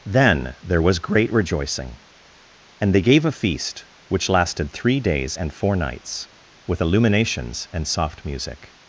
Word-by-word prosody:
Then 100 - +3
there 85 -2 +1
was 90 +1 +3
great 110 +6 +1
rejoicing; 70 - -2 0.8
and 100 -2 +2
they 100 - +6
gave 145 +9 +6
a 160 - +2
feast 100 - -4 0.2
which 95 -1 -1
lasted 90 -2 +1
three 125 +3 +1
days 70 - -1
and 75 -1 -6
four 100 0 0
nights, 70 -8 -5 0.4
with - - -3
illuminations 105 - +1
and 80 -3 -5
soft - - -2
music. 70 -4 -9
95 Hz, 150 wpm, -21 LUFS, 75-110 Hz, 0.8 s, they